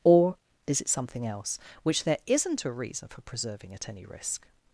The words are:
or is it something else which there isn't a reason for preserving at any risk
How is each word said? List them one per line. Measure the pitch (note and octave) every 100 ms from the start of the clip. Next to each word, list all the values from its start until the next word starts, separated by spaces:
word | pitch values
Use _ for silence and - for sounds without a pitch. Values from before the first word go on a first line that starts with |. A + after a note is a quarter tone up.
or | F3 F3 F3 F3+ _ _ -
is | C#3
it | -
something | - B2+ B2
else | A2+ G#2 - - - -
which | D#3+ D#3+
there | - D3+ -
isn't | C#4+ F#4+ D4+
a | C3+
reason | A#2+ A#2+ - -
for | -
preserving | - A#2+ A#2 G#2 F#2
at | F#2+ -
any | G2 G2
risk | E2 - - - _ _